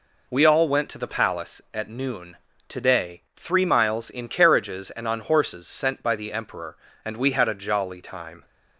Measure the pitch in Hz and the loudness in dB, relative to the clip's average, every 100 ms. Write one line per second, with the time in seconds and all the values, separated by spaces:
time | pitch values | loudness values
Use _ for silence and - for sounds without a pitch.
0 | _ _ _ 127 156 151 160 143 143 123 | _ _ _ 4 6 6 4 0 -2 -8
1 | 120 - 104 87 85 - _ 110 104 117 | -6 0 0 0 -8 -14 _ -8 -6 -6
2 | 131 104 87 85 _ _ _ 131 127 123 | -6 -6 -12 -20 _ _ _ 0 2 2
3 | 87 87 _ _ - 180 185 131 110 110 | 0 -12 _ _ -2 0 4 4 4 0
4 | - 127 120 - 170 135 101 95 95 - | -4 -10 -8 4 6 6 2 -8 -8 -6
5 | 117 113 107 156 139 90 - - 131 135 | -4 -4 2 2 2 -6 -12 -4 -4 -2
6 | 117 110 107 104 110 87 80 - _ _ | -2 -2 -4 -8 -8 -10 -12 -12 _ _
7 | 110 110 139 131 117 101 98 104 95 90 | -10 0 0 2 0 0 -2 -2 -2 -8
8 | - 92 82 85 _ _ _ | -12 -12 -12 -16 _ _ _